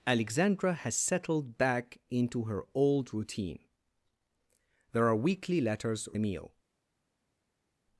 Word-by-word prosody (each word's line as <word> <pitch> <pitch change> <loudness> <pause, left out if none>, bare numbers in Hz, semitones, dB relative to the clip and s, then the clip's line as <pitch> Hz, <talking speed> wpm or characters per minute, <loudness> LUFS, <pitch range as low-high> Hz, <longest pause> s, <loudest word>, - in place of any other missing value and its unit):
Alexandra 170 - +3
has 120 -9 -3
settled 155 -4 0
back 125 -1 +1
into 120 -1 -1
her 105 -4 -4
old 140 -2 +3
routine. 110 -5 -5 1.3
There 115 0 +4
are 115 - +5
weekly 180 - +1
letters 110 0 -2
Emil. 105 -3 -4
120 Hz, 100 wpm, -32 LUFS, 110-150 Hz, 1.3 s, are